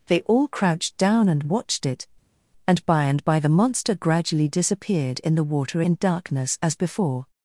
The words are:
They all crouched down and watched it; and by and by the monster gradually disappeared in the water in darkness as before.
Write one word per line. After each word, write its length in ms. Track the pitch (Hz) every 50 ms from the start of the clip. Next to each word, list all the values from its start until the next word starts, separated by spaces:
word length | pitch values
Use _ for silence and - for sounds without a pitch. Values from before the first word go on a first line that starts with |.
| _
They 140 | - 180 170
all 260 | - - 226 254 285
crouched 500 | 285 - - 202 180 160 170 - - _
down 320 | - 190 196 214 233 220 190
and 140 | 160 147 147
watched 440 | 147 190 233 - - - - -
it; 200 | 139 127 - - _ - - _ _ _ _ _ _ _ - _
and 180 | - 185 170 _
by 200 | - 165 151 143
and 180 | 139 139 147 -
by 160 | 165 156 156
the 100 | 147 151
monster 460 | 156 175 220 254 240 - - - 202
gradually 540 | 165 - 165 160 170 170 - 165 151 151 147
disappeared 720 | - 180 175 - 202 - - - 202 160 139 127 127 -
in 160 | - - 160
the 80 | 165 156
water 380 | 147 151 143 135 - - 165
in 160 | 165 170 170
darkness 640 | - - 190 170 170 - - 143 135 131 131 - -
as 120 | - 165 -
before. 520 | _ 185 165 - - 196 147 131 123 131 _ _ _